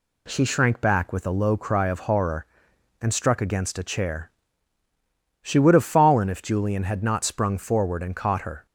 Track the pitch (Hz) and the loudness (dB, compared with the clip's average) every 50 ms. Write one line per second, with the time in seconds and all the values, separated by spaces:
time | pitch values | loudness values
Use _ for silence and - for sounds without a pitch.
0 | _ _ _ _ _ - - - 135 - - - 131 120 117 - - 107 101 90 | _ _ _ _ _ -8 -2 -2 -2 0 2 2 2 2 2 0 2 2 2 2
1 | 87 - - 92 - 95 90 98 104 107 107 104 - - 110 98 98 92 92 - | 0 -2 -6 -4 -4 -2 -2 0 2 0 0 0 -2 -2 0 0 0 0 -2 -4
2 | - - 110 104 95 85 78 80 - _ _ _ _ _ _ _ _ _ _ _ | -2 -2 0 0 0 0 -2 -6 -8 _ _ _ _ _ _ _ _ _ _ _
3 | - 113 - - - 135 120 - 110 92 101 95 95 - - 92 90 - - - | -4 -4 -4 0 0 0 0 0 -2 -2 -2 -2 -4 -4 -6 -8 -8 -6 -4 -4
4 | 98 85 78 80 80 _ _ _ _ _ _ _ _ _ _ _ _ _ _ _ | -4 -4 -4 -8 -10 _ _ _ _ _ _ _ _ _ _ _ _ _ _ _
5 | _ _ _ _ _ _ _ _ _ - - 143 139 160 170 160 117 - - 160 | _ _ _ _ _ _ _ _ _ 0 2 6 6 8 6 6 4 4 2 4
6 | 151 156 147 117 98 95 92 - - - 110 104 101 104 101 95 92 92 107 95 | 4 6 4 4 2 0 -2 -6 -4 -2 -2 -2 0 -2 -2 -2 -2 -2 -4 -2
7 | 107 113 110 - - - - - 110 101 98 92 - - 117 110 101 87 87 87 | -2 -2 -2 -2 -4 -6 -2 -2 -2 0 -2 -4 -2 0 0 0 0 0 -2 -4
8 | 87 90 90 - - 104 98 95 - 92 82 80 _ _ | -6 -6 -8 -4 -2 -2 -2 -2 -4 -8 -12 -12 _ _